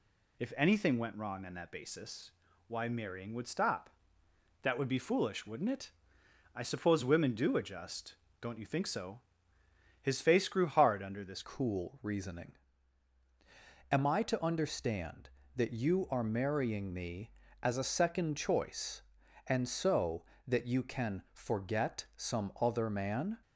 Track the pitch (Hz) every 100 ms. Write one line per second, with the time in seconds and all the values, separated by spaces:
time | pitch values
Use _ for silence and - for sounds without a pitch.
0 | _ _ _ _ 117 - 156 214 185 120
1 | 117 104 107 95 92 90 85 80 - 90
2 | - - - _ _ _ _ 117 117 120
3 | 104 92 95 117 120 - 220 - - _
4 | _ _ _ _ _ _ 135 123 127 127
5 | - 254 120 95 104 113 208 269 - _
6 | _ _ _ _ _ 120 120 120 170 160
7 | 123 160 143 107 147 202 101 92 90 -
8 | - - _ _ 120 113 104 160 196 110
9 | 92 113 _ _ _ _ _ _ _ _
10 | - 135 156 180 190 196 170 156 135 101
11 | 98 101 95 92 - - 127 95 87 -
12 | 107 101 92 85 - - _ _ _ _
13 | _ _ _ _ _ - - - - 139
14 | 143 170 226 226 165 165 147 - 127 104
15 | 80 - - - - 127 117 113 139 185
16 | 185 127 110 113 135 147 123 104 98 90
17 | 87 87 110 - - - 127 120 127 -
18 | 170 180 165 143 - 151 - - - -
19 | - _ - - - 131 123 - 190 160
20 | 87 82 - - - 120 120 127 123 -
21 | 113 95 - - - 107 98 107 127 -
22 | - - - 117 101 - 120 113 113 101
23 | 98 110 180 226 _